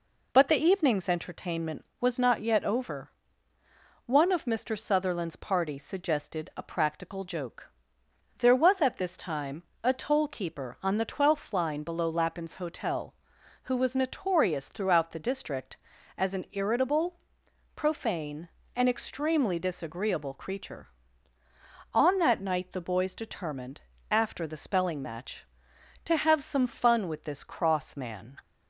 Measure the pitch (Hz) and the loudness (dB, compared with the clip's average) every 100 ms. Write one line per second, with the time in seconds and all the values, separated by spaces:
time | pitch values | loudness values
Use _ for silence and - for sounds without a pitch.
0 | _ _ _ 254 277 302 320 392 285 202 | _ _ _ 4 6 4 4 4 4 2
1 | 185 175 - 180 180 165 160 151 _ _ | 0 -2 -4 -8 -6 -4 -4 -6 _ _
2 | 247 240 247 240 220 220 185 233 247 143 | -2 2 2 2 2 2 2 -2 -4 -8
3 | - _ _ _ _ _ _ _ _ _ | -10 _ _ _ _ _ _ _ _ _
4 | - 269 359 359 - 226 - 220 - 190 | 2 4 6 2 0 -4 -2 -6 2 2
5 | 185 175 170 - - 185 156 143 - 190 | 2 0 -2 -6 -2 0 0 -4 -8 -6
6 | 175 147 - 160 160 - - - 151 - | 0 0 0 -8 -6 -10 -8 0 0 0
7 | 185 190 185 165 127 - - _ _ _ | -10 -8 -6 -6 -6 -10 -20 _ _ _
8 | _ _ _ - 240 254 330 392 - - | _ _ _ 2 4 6 6 4 0 0
9 | 180 - - 151 139 147 _ _ 254 254 | -4 -4 -4 -4 -4 -8 _ _ 0 0
10 | - 302 294 - 170 - 127 - 190 208 | 2 2 2 -4 -6 -4 -8 -4 -2 0
11 | 226 - 285 311 - 190 165 147 151 165 | -2 2 2 2 -2 -2 0 -2 -4 -2
12 | 165 165 165 - 165 - 175 - 190 135 | 0 2 0 -2 -10 -8 -8 -4 -2 -2
13 | 76 _ _ _ - - - 254 254 262 | -6 _ _ _ -20 -20 -4 0 0 0
14 | 262 - 381 359 208 143 - - 190 170 | -2 -4 0 2 2 0 -6 -4 4 4
15 | 165 160 226 269 - 135 - - _ - | 2 -4 -4 -4 -4 -6 -6 -20 _ -20
16 | - - 190 185 - 202 196 240 254 302 | -20 -4 -2 -2 -6 -4 -2 0 2 0
17 | 349 _ _ _ _ _ _ - 202 208 | 0 _ _ _ _ _ _ -2 -2 0
18 | 240 170 151 147 170 _ _ - 254 247 | -2 -2 -4 -8 -12 _ _ 0 2 2
19 | - - 302 320 233 175 180 175 160 175 | -6 -4 0 2 2 2 -2 -4 -8 -2
20 | 214 165 151 135 - 196 - 120 - _ | -2 0 -4 -8 -8 -8 -8 -12 -14 _
21 | _ _ _ _ _ _ - - - 226 | _ _ _ _ _ _ -20 -20 -2 4
22 | 302 381 320 220 196 185 180 185 175 180 | 4 6 4 2 0 -2 -2 -6 0 0
23 | 185 - 220 - 170 135 127 147 - _ | 0 -4 -10 -6 -6 -4 -8 -12 -20 _
24 | _ 214 220 - 160 - - 185 185 151 | _ 0 0 -4 -6 -6 -2 0 0 -2
25 | 127 113 - - - _ _ _ - - | -6 -8 -10 -14 -18 _ _ _ -20 -20
26 | - 320 320 311 - 269 247 - 240 233 | 0 2 4 2 2 0 0 2 2 2
27 | 185 156 - 143 - - 165 156 - - | 0 -6 -6 -8 -10 -2 2 2 -2 -8
28 | 123 101 123 139 _ _ | -8 -8 -12 -18 _ _